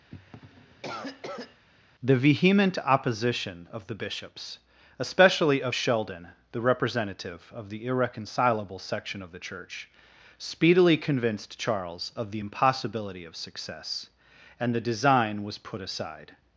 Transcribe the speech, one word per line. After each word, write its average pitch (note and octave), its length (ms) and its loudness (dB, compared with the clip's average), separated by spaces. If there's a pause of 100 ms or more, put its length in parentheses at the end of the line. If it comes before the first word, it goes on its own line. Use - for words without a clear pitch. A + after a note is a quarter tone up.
(2000)
The C3 160 4
vehement F3+ 680 4
opposition A2+ 880 0
of A2 160 -12
the A2 80 -8
bishops, - 640 -12 (400)
especially D3+ 640 6
of B2+ 120 -2
Sheldon, F#2+ 580 -2 (200)
the B2 100 -4
representative A2 920 -2
of G#2 160 -14
the G#2+ 160 -10
irreconcilable A#2 960 0
section - 420 -8
of F2+ 80 -14
the F2+ 80 -16
Church, - 500 -14 (480)
speedily F3 600 6
convinced A#2 600 -2
Charles F2+ 600 -4
of A2 160 -6
the G#2+ 80 -6
impossibility G2+ 880 -2
of D#2+ 120 -16
success, - 720 -12 (500)
and A#2+ 160 0
the A#2 60 0
design A2 600 2
was G#2 160 -8
put F#2+ 240 -10
aside. D#2 500 -10 (240)